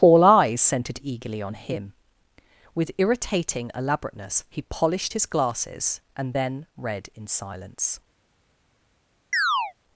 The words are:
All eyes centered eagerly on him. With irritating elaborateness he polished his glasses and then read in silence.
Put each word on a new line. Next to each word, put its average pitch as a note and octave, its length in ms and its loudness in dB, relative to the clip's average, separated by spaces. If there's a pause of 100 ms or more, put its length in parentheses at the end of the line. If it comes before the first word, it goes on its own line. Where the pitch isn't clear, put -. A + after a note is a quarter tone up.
All E3+ 220 10
eyes F3 380 6
centered B2+ 420 -2
eagerly A2+ 400 -8
on G2 100 -8
him. G2+ 400 -8 (800)
With E3 240 -2
irritating F#3 760 -2
elaborateness - 760 -4
he - 140 -10
polished - 500 -2
his - 140 -4
glasses - 720 -4 (160)
and C3 200 -6
then C3 340 -4 (100)
read G#2+ 400 -8
in G#2+ 120 -14
silence. - 720 -8 (2000)